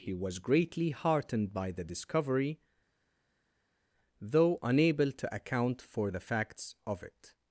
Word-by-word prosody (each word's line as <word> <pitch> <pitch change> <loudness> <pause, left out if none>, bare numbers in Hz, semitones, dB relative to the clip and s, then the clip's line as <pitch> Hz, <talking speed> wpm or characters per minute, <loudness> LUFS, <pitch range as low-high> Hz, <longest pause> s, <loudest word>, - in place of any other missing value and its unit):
He 95 - -6
was 95 0 -5
greatly 165 - +2
heartened 140 - 0
by 95 0 -3
the 90 0 -7
discovery, 135 - -1 1.6
though 165 +11 +4
unable 145 +3 +4
to 115 - -6
account 125 +3 -1
for 105 -4 -3
the 95 -2 -7
facts 110 -2 -4
of - - -5
it. - - -19
125 Hz, 130 wpm, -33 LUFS, 100-155 Hz, 1.6 s, though